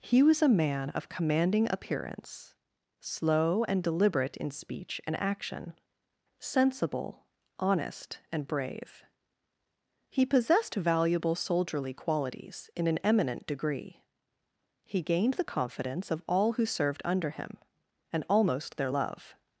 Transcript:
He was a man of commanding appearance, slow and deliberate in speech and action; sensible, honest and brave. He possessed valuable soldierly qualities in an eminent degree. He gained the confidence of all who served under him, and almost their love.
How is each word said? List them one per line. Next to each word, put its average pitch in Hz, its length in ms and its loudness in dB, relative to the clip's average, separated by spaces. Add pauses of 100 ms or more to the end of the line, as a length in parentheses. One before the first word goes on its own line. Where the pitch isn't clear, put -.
He 247 220 4
was 302 180 6
a 294 80 6
man 143 400 4
of - 200 -6
commanding 175 600 2
appearance, - 840 -6 (440)
slow 165 640 0
and 190 180 0
deliberate 165 520 2
in - 140 -4
speech - 560 -8
and 160 120 -2
action; - 640 -6 (600)
sensible, - 880 -2 (320)
honest - 600 -2 (120)
and 147 160 -2
brave. - 560 -6 (1040)
He 262 160 2
possessed 285 480 2
valuable 165 600 2
soldierly 165 580 -2
qualities - 840 -4
in 170 120 0
an 160 160 2
eminent 190 420 2
degree. 147 560 -6 (840)
He 180 200 -2
gained 190 320 2
the - 160 -4
confidence 127 580 -4
of 160 180 -2
all 208 260 2
who 226 120 2
served 143 400 -2
under 175 240 0
him, - 300 -8 (560)
and 160 160 -2
almost 185 480 2
their 135 140 0
love. 131 460 -4 (260)